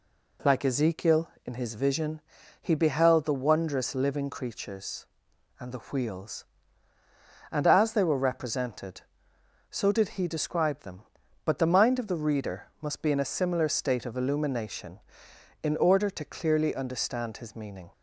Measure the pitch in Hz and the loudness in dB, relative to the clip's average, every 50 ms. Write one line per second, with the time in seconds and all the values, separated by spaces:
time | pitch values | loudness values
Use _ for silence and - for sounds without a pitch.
0 | _ _ _ _ _ _ _ _ - 139 135 127 - 135 123 143 147 165 160 - | _ _ _ _ _ _ _ _ 2 2 2 4 2 0 2 2 2 0 0 2
1 | - 165 160 156 170 - _ _ _ - 113 123 127 113 113 104 135 139 135 156 | 2 4 4 4 2 -4 _ _ _ -10 -6 -6 -6 -6 -4 -2 0 0 0 0
2 | 156 151 160 160 _ _ _ - - - - _ _ - 165 139 160 151 131 151 | -4 -4 -6 -8 _ _ _ -20 -20 -20 -20 _ _ -2 0 2 2 0 4 4
3 | 165 170 165 160 143 - 143 131 131 147 156 160 165 160 143 131 127 - - 131 | 6 6 6 6 4 0 -2 0 2 2 2 2 2 -2 -2 -2 -4 -2 -2 0
4 | 135 139 131 143 139 139 - - 131 120 110 - - - 98 98 - - - - | 0 0 0 -2 -4 -4 -6 -6 -8 -8 -8 -8 -10 -10 -10 -10 -10 -10 -12 -12
5 | - _ _ _ _ _ _ _ _ _ _ _ 120 127 123 117 - - - 135 | -14 _ _ _ _ _ _ _ _ _ _ _ -10 -10 -10 -10 -8 -4 -2 -2
6 | 123 110 95 92 98 - - - - _ _ _ _ _ _ _ _ _ _ _ | -2 -2 -4 -6 -8 -10 -12 -14 -14 _ _ _ _ _ _ _ _ _ _ _
7 | _ _ _ _ _ - - - - - - 151 143 170 160 190 220 226 - 220 | _ _ _ _ _ -20 -20 -20 -16 -6 -4 0 4 4 4 4 4 2 2 0
8 | 190 165 143 131 131 131 123 - - 117 - 135 127 120 104 - - 95 92 - | 2 2 2 2 2 0 0 -2 -8 -6 -4 -4 -4 -4 -6 -10 -12 -12 -12 -14
9 | _ _ _ _ _ _ _ _ _ _ _ _ _ _ - - - 196 202 220 | _ _ _ _ _ _ _ _ _ _ _ _ _ _ -6 0 0 2 2 2
10 | 214 202 - - 180 165 165 156 - - - 170 160 151 143 - - 95 90 95 | 0 0 0 -4 -2 -2 -2 -4 -6 -4 0 0 0 0 0 -4 -10 -12 -12 -12
11 | - _ _ _ _ _ _ _ _ - 147 - 165 165 175 185 214 247 254 254 | -18 _ _ _ _ _ _ _ _ -2 2 2 4 6 6 6 6 6 4 0
12 | 226 196 185 160 151 151 147 139 131 98 90 95 - _ _ _ - 147 - - | -2 -2 -2 0 2 2 2 2 0 -2 -6 -6 -10 _ _ _ -8 -8 -6 -2
13 | - 156 143 139 139 - - - 185 180 175 170 160 156 - - - 143 127 123 | 0 0 0 0 0 -2 -2 -2 -2 0 2 0 0 0 0 -2 0 0 0 0
14 | - 123 110 127 127 131 143 147 151 143 131 120 110 104 - - - 85 90 107 | -2 -4 -4 -2 -2 0 0 0 -2 -2 -2 -4 -6 -6 -10 -12 -12 -14 -14 -16
15 | _ _ - - - - - - - - _ _ - 151 151 - 170 175 190 190 | _ _ -20 -20 -20 -20 -20 -20 -20 -20 _ _ -2 -2 2 4 6 6 6 4
16 | 208 202 - - 147 _ - - - 160 156 156 156 156 - 127 135 123 127 - | 4 0 -4 -6 -12 _ -10 -4 0 2 2 2 2 0 -2 -2 -6 -6 -4 -6
17 | - - - 120 120 113 107 - 120 107 - 113 110 104 98 95 87 87 _ _ | -6 -6 -4 -4 -4 -6 -6 -10 -14 -12 -10 -10 -10 -10 -10 -12 -14 -16 _ _